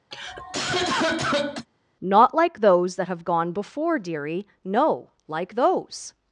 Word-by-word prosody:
"Not 200 Hz, +8 st, +6 dB
like 330 Hz, -3 st, +2 dB
those 180 Hz, -3 st, +4 dB
that 190 Hz, -2 st, -4 dB
have 175 Hz, -2 st, -8 dB
gone 170 Hz, -1 st, -1 dB
before, 295 Hz, -, -3 dB
dearie 165 Hz, +1 st, -7 dB, 0.2 s
no, 235 Hz, +11 st, 0 dB, 0.2 s
like 170 Hz, +7 st, -7 dB
those." 330 Hz, +9 st, -1 dB
190 Hz, 105 wpm, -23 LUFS, 175-250 Hz, 0.2 s, Not